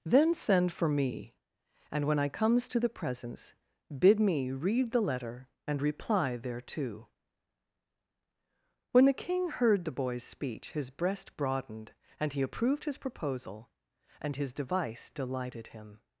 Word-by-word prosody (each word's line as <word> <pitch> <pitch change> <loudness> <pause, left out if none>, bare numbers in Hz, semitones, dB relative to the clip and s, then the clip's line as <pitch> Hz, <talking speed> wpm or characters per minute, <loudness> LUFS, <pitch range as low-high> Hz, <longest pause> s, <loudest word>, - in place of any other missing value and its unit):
Then 290 - +6
send 180 - +3
for 165 -2 0
me 140 -4 -2 0.5
and, 150 0 -1
when 150 0 +2
I 145 0 +1
comes 235 - +2
to 240 - 0
the 240 0 +2
presence, 125 - -7 0.4
bid 200 +9 +8
me 155 -12 +2
read 210 - 0
the 240 - +3
letter 125 - -3 0.2
and 145 -2 -2
reply 150 - 0
thereto." 120 -1 -6 1.8
When 250 +2 +9
the 275 - +7
King 360 +5 -2
heard 220 - +3
the 160 - -2
boy's 125 -3 -3
speech, 125 -5 -6
his 145 -5 -4
breast 180 +8 -3
broadened 130 -6 -4 0.3
and 150 -2 -1
he 140 - -1
approved 240 - 0
his 295 -3 -3
proposal 130 - -6 0.5
and 145 -1 -4
his 140 -2 -3
device 145 -4 -3
delighted 125 -4 -5
him. 105 -1 -16
145 Hz, 145 wpm, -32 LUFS, 125-205 Hz, 1.8 s, When